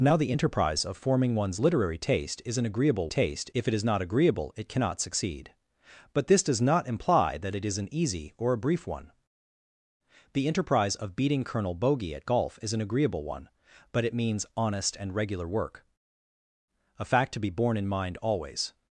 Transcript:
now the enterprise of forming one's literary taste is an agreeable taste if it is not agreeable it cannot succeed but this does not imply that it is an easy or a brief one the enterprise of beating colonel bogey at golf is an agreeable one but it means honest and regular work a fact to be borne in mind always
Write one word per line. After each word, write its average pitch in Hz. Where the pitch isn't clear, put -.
now 147
the 151
enterprise 90
of 95
forming 127
one's 101
literary 113
taste 85
is 117
an 123
agreeable 107
taste 78
if 120
it 120
is 107
not 104
agreeable 95
it 110
cannot 110
succeed 87
but 143
this 190
does 117
not 143
imply 107
that 95
it 98
is 101
an 98
easy 98
or 123
a 117
brief 147
one 71
the 135
enterprise 135
of 98
beating 135
colonel 104
bogey 107
at 69
golf 113
is 110
an 110
agreeable 107
one 67
but 117
it 117
means 113
honest 104
and 95
regular 101
work 92
a 107
fact 131
to 123
be 104
borne 113
in 101
mind 95
always 90